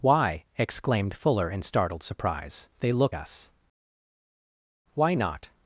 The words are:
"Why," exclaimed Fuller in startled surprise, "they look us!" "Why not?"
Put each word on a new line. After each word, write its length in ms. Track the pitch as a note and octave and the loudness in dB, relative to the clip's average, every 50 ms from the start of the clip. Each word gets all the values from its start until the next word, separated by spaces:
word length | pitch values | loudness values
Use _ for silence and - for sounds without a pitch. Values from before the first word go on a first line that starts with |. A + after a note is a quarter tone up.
"Why," 440 | - C3 C#3+ D#3+ C3+ F#2 D#2 D#2 _ _ _ | 6 6 4 6 4 2 0 -4 _ _ _
exclaimed 560 | - A#2 - - - - C3+ B2 G#2+ G2 G2 - | -2 0 0 0 -2 0 0 2 2 0 -2 -4
Fuller 380 | - - D#3 B2+ G#2 F2 E2 | 0 2 2 2 4 2 0
in 100 | G2+ G2 | -2 -4
startled 400 | - - - A#2+ F#2 E2 F2 D#2+ | -6 0 0 2 0 2 -2 -6
surprise, 680 | - - - - - F#2 D#2+ D2 C#2+ C#2+ - - - _ _ _ | -8 -10 -8 -4 -2 -2 -2 -4 -8 -8 -8 -10 -10 _ _ _
"they 120 | - A#2+ | -2 0
look 240 | A#2+ A#2+ C3+ C3+ | 2 2 2 0
us!" 380 | - D3+ D3+ - - - - _ _ _ _ _ _ _ _ _ _ _ _ _ _ _ _ _ _ _ _ _ _ _ _ _ _ _ _ _ _ | 0 -6 -8 -10 -10 -12 -12 _ _ _ _ _ _ _ _ _ _ _ _ _ _ _ _ _ _ _ _ _ _ _ _ _ _ _ _ _ _
"Why 180 | C#3+ D3+ E3 | 0 2 2
not?" 380 | F3+ C#3+ G#2+ E2+ D2+ - - - _ _ _ | 2 2 0 -2 -4 -8 -14 -20 _ _ _